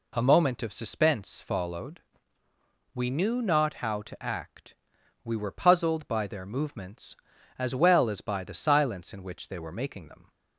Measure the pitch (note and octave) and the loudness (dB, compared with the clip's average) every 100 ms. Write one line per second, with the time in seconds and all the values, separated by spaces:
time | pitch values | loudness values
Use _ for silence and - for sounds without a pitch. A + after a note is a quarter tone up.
0 | _ A#2+ B2 D#3+ D3+ B2 A2+ - A2+ - | _ 0 6 6 4 -2 -4 -2 -2 2
1 | D#3+ B2+ - - - G2+ F2 F2 A#2+ F3 | 2 2 -4 -8 -2 -2 -2 -4 -8 -14
2 | _ _ _ _ _ _ _ _ _ B2 | _ _ _ _ _ _ _ _ _ -4
3 | B2 C#3 G3+ B3 A3 D#3 D3+ - A#2 G#2 | -2 0 0 0 2 2 2 -2 -4 -4
4 | - - A#2+ G2+ D2+ - - _ _ _ | -6 -8 -6 -6 -8 -18 -20 _ _ _
5 | _ _ A#2 A2+ G2+ - F3+ F3 E3 D#3+ | _ _ -6 -4 -4 4 6 6 4 -2
6 | - A2 G#2 G2 F#2+ B2 D3 - F#2 A2+ | -2 -2 -2 -6 -6 -4 -4 -6 -12 -10
7 | - - _ _ _ - B2+ B2+ F3 F3 | -12 -14 _ _ _ -6 -4 2 6 6
8 | A#2+ G2+ - G2 F#2 G2 - D3 C#3 F#2+ | 4 -2 -4 -4 -4 -2 2 2 2 -4
9 | - G2 F#2 F2 - F#2 D#2+ F2+ C#3 - | -8 -8 -10 -10 -8 -8 -6 -6 -8 -8
10 | D#2+ - - _ _ | -16 -18 -20 _ _